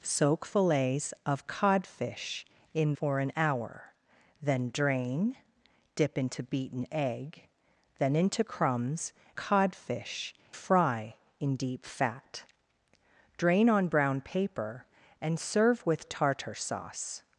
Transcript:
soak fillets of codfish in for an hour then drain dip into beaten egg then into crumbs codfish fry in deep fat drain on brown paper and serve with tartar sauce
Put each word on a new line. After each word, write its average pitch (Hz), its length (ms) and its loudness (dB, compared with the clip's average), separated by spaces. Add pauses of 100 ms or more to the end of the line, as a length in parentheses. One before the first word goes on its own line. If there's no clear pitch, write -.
soak - 440 0
fillets 147 640 2 (140)
of 143 180 -2
codfish - 1000 -2 (280)
in 151 220 2
for 139 280 0
an 135 160 -2
hour 143 580 -2 (480)
then 127 280 0
drain 143 640 0 (600)
dip 147 240 2
into 127 240 -2
beaten 123 500 -4
egg 139 560 -4 (500)
then 139 160 2
into 190 300 2
crumbs 131 680 -2 (200)
codfish - 1000 -2 (180)
fry 123 600 0 (240)
in 139 160 0
deep 127 320 -6
fat - 560 -4 (960)
drain 185 320 6
on 202 160 4
brown 139 360 2
paper 131 640 -4 (340)
and 160 180 -2
serve 226 480 2
with 160 220 0
tartar 135 480 -2
sauce - 680 -8 (160)